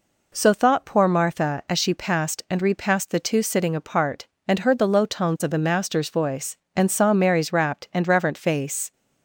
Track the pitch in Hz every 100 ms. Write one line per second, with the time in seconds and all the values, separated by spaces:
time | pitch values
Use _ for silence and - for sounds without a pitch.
0 | _ _ _ - 214 208 247 269 - 214
1 | 185 175 170 - 151 143 - 175 - 175
2 | - 170 156 - - 185 196 196 - 190
3 | - 175 - 220 220 190 175 156 - 180
4 | 147 - - _ - 196 240 254 202 202
5 | 214 - 175 160 160 156 156 180 196 160
6 | 151 170 151 135 - - _ - 190 -
7 | 208 202 185 170 156 170 151 143 - 180
8 | 175 180 170 - 175 147 139 - - _
9 | _ _